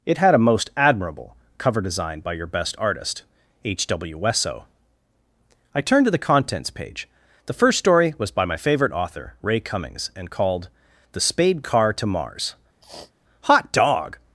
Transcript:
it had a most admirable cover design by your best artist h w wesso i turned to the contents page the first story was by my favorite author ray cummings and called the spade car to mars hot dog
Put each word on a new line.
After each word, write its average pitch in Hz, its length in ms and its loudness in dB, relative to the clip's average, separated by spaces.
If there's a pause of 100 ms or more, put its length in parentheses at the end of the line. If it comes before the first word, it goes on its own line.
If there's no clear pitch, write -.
it 160 120 0
had 185 160 6
a 135 60 6
most 113 360 4
admirable 95 600 0 (220)
cover 113 240 0
design 85 400 -4
by 85 120 -6
your 85 140 -6
best 85 300 -4
artist - 460 -4 (400)
h 101 240 -4
w 82 300 -6
wesso 85 480 -2 (1080)
i 143 60 0
turned 269 240 4
to 220 60 2
the 175 60 2
contents 131 540 0
page - 360 -12 (380)
the 147 80 -6
first 247 260 2
story 170 380 4
was 107 140 -4
by 95 140 0
my 82 120 -4
favorite 143 340 0
author 85 500 -8
ray 110 180 0
cummings - 560 -8
and 90 140 -12
called 92 400 -2 (420)
the 90 100 -6
spade 175 400 0
car 110 320 2
to - 120 -6
mars 82 500 -6 (880)
hot - 300 4
dog 110 460 2 (160)